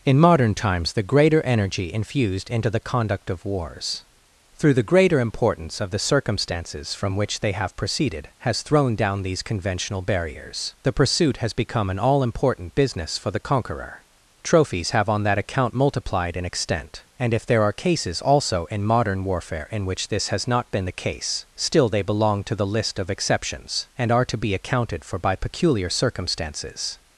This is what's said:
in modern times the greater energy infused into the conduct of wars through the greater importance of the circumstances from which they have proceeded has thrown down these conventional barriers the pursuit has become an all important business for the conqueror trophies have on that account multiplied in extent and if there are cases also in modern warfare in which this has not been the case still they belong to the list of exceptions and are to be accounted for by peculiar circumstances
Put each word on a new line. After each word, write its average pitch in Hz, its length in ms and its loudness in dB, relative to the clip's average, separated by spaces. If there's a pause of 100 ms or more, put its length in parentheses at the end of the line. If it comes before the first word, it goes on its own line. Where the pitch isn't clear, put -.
in 135 160 6
modern 139 360 8
times 90 380 0
the 110 100 0
greater 147 400 4
energy 98 500 0
infused 101 560 -2
into 113 220 0
the 113 80 -2
conduct 107 500 -2
of 90 160 -6
wars 87 580 -6 (540)
through 151 160 6
the 117 180 2
greater 175 280 6
importance 104 600 0
of 98 120 -4
the 101 80 -2
circumstances - 960 -2
from 98 200 -2
which 104 260 -2
they 107 100 0
have 95 240 -4
proceeded 98 540 -4 (100)
has - 240 -2
thrown 139 320 2
down 98 260 0
these 92 220 -4
conventional 95 580 -4
barriers 87 800 -4
the 135 100 2
pursuit 143 460 2
has - 160 -4
become 107 380 -2
an 95 80 -4
all 135 240 2
important 117 500 -2
business 131 460 -2
for - 100 -4
the 101 100 -4
conqueror 82 600 -4 (400)
trophies 139 480 2
have 107 180 2
on 104 140 2
that 101 160 2
account 117 380 -2
multiplied 107 600 0
in 90 100 -4
extent - 580 -6 (160)
and 120 120 0
if 113 140 0
there 113 160 4
are 104 260 0
cases 151 360 -2
also 131 480 2
in 104 120 -2
modern 104 400 2
warfare 85 460 -4
in 104 160 -4
which 92 220 -4
this - 220 -2
has 101 180 -2
not 123 240 0
been 95 160 -2
the - 180 -8
case - 420 -4 (120)
still 139 320 2
they 101 140 0
belong 104 420 0
to 113 100 -4
the 98 120 0
list 107 320 -2
of 95 120 -4
exceptions - 800 -4 (100)
and 117 140 2
are 123 140 4
to - 100 -4
be 104 180 -2
accounted 120 480 -2
for - 160 -6
by 95 160 0
peculiar 107 540 0
circumstances - 1080 -4 (180)